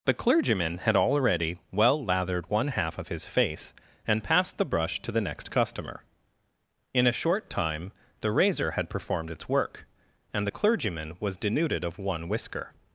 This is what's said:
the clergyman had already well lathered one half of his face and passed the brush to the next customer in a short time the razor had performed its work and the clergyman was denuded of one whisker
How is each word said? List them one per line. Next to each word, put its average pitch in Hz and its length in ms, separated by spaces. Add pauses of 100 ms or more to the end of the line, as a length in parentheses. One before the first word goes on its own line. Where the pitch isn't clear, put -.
the 131 100
clergyman 110 640
had 107 160
already 95 640 (120)
well 123 320
lathered 92 460
one 117 200
half 87 320
of 85 100
his 82 160
face 87 480 (340)
and 107 160
passed 170 340
the 196 80
brush 87 380
to - 80
the 110 100
next 85 300
customer - 540 (880)
in 127 120
a 120 80
short 180 360
time 80 420 (300)
the 107 100
razor 139 420
had 85 160
performed 85 400
its 82 200
work - 380 (460)
and 104 140
the 101 60
clergyman 90 680
was 98 180
denuded 107 460
of 85 160
one 85 300
whisker 87 440 (220)